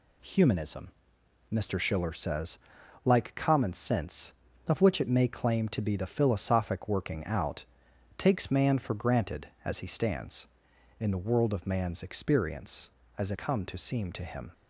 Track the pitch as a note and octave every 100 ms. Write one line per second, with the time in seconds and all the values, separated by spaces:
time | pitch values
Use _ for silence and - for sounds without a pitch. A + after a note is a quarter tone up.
0 | _ _ - - E3 F2+ D#2 - - _
1 | _ _ _ _ _ A2+ - F#2+ - G2
2 | E2+ - - D2+ D#2+ - - - - -
3 | B2+ B2 - - - D#3 G#2 - - G#2+
4 | C#2+ - - _ _ _ - D#3 F#3+ -
5 | B2+ B2+ B2+ - B2 A2+ A2 - G#2+ G2+
6 | F#2+ - C#3+ G#2+ - A#2 G#2+ F#2+ - G2
7 | - D#2+ - G#2+ D2+ - - _ _ _
8 | _ - F#3+ F#3+ - C#3 C#3 C3+ - G#2
9 | A#2+ B2 - D2 - _ - - - -
10 | A2 C#2+ - - - _ _ _ _ _
11 | G#2+ F#2+ G2+ A#2+ A#2 G2 F#2+ F#2+ F2+ E2+
12 | F#2 - - C#3+ D#2+ C#2+ - - - _
13 | _ - G2+ G2+ - C3 - F#2 - B2
14 | F#2 - D#2+ C2 A#1+ -